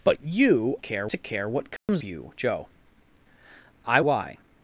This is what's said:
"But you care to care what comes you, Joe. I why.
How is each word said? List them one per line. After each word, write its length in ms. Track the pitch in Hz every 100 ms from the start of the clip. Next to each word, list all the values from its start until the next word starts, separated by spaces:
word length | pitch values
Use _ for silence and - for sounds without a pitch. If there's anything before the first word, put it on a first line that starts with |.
"But 140 | - -
you 540 | 151 190 269 135 117 -
care 300 | - 104 104
to 80 | -
care 300 | - 107 104
what 240 | 123 -
comes 320 | - - 101
you, 280 | 101 82 60 -
Joe. 300 | 123 87 - _ _ _ _ _ _ _ - - - _ -
I 120 | 123
why. 400 | 147 123 76 - _ _